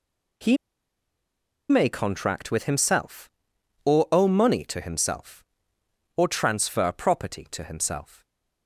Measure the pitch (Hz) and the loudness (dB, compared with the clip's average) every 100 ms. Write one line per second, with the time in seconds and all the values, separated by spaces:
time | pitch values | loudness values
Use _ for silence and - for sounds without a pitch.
0 | _ _ _ _ - 262 _ _ _ _ | _ _ _ _ 0 0 _ _ _ _
1 | _ _ _ _ _ _ - 277 135 - | _ _ _ _ _ _ 0 2 2 0
2 | 104 95 104 92 - 110 - 143 - 190 | -4 -2 -4 -4 -4 -4 -2 -2 0 0
3 | - - - _ _ _ _ _ - 151 | -2 -20 -20 _ _ _ _ _ 2 2
4 | - 170 196 190 233 110 - - 87 80 | 4 4 4 4 2 2 -4 -10 -2 0
5 | - 80 - - _ _ _ _ _ _ | 0 -4 -10 -20 _ _ _ _ _ _
6 | _ - 175 - 127 107 - - 90 - | _ 0 2 2 0 0 -2 0 0 0
7 | - 170 98 - - - 82 80 - 76 | 0 0 -4 -12 -14 -14 -12 -6 -6 -6
8 | 69 - _ _ _ _ | -10 -20 _ _ _ _